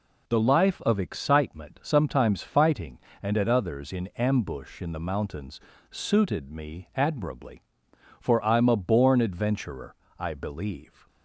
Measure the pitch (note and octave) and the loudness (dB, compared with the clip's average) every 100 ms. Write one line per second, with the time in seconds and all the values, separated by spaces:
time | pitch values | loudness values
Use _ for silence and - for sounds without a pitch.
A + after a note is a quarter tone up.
0 | _ _ _ A2+ A2+ D3 G3 - - G2+ | _ _ _ 2 4 4 4 2 0 0
1 | F2+ - - C#3+ C#3+ - D2 - - D3+ | -2 -6 2 2 2 -8 -16 -16 0 2
2 | D3+ C#3 A2+ G2 - D3 D#3+ D3 D#2+ - | 2 2 2 0 0 2 2 0 -6 -12
3 | _ - G2 G#2 G2+ B2 F#2+ C#2+ D2+ F#2 | _ -8 -2 0 2 2 0 -8 -6 -6
4 | F2+ - B2 C3+ F2 D2 C2+ - F2 D#2+ | -6 -2 0 2 0 -6 -8 -10 -6 -4
5 | E2+ G2 G#2 D2+ C2+ - - - _ - | -2 -2 -4 -6 -10 -16 -20 -20 _ -12
6 | - G#3 G#3 F2+ C#2 D#2 D#2 E2 - - | 0 2 2 -2 -6 -10 -10 -10 -8 -2
7 | D3 C#3+ E2+ B1+ - - _ _ _ _ | -2 -2 -8 -8 -14 -18 _ _ _ _
8 | - - - A#2 G#2+ A#2 B2 A2+ F2+ A#2 | -20 -8 0 2 4 4 4 2 2 4
9 | C3 B2+ A2+ F2 G#2+ G#2 - C2+ B1 _ | 6 4 2 0 -2 -2 -6 -12 -14 _
10 | _ - F2 D2+ D#2 D2 G#2 D#2 - _ | _ -8 -8 -6 -8 -6 -6 -6 -12 _
11 | _ _ | _ _